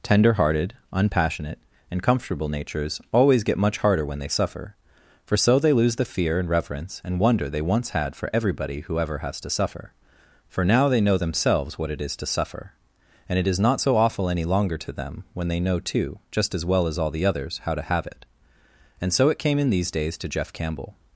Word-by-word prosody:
Tender 105 +3 +6
hearted, 80 0 +1 0.2
unpassionate, 85 -5 0 0.3
and 90 0 -3
comfortable 100 - 0
natures 75 +1 -4
always 125 -1 +6
get - - 0
much 105 +1 +1
harder 95 -7 +3
when 70 0 -6
they 70 - -6
suffer, - - -2 0.5
for 105 - 0
so 120 +6 +6
they 155 0 +4
lose 120 -1 +3
the 130 - +1
fear 85 -5 -1
and 90 -2 -3
reverence 85 +1 -3
and 90 -1 -3
wonder 110 -8 +3
they 75 +1 -3
once 110 +9 0
had 75 -2 -2
for - - -6
everybody 70 +1 -2
who 80 +2 -4
ever 75 -3 -2
has - - -7
to - - -9
suffer, - - -3 0.5
for 95 - -3
now 120 +10 +5
they 125 -4 +3
know 100 -2 +4
themselves 85 -3 0
what 80 -1 -4
it 75 - -6
is 70 - -4
to - - -8
suffer - - -3 0.6
and 90 - 0
it 95 +1 +1
is 95 0 +1
not 120 +6 +3
so 135 -4 +2
awful 110 -4 +2
any 85 -2 -1
longer 95 -1 +1
to - - -9
them - - -9
when 85 -1 -4
they 85 0 -1
know 90 -1 0
too, - - -2
just 105 -2 0
as 85 -2 -3
well 90 -1 +2
as 80 - -4
all 80 -3 -1
the 80 +4 -2
others, 100 -3 -1
how - - -1
to - - -4
have - - -2
it. - - -15 0.8
And 90 0 -1
so 130 - +6
it 155 - +2
came 145 -2 +1
in 140 -2 +2
these 90 -4 +1
days 80 0 -3
to - - -6
Jeff - - -4
Campbell. 80 -4 -7
90 Hz, 220 wpm, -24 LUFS, 80-105 Hz, 0.8 s, Tender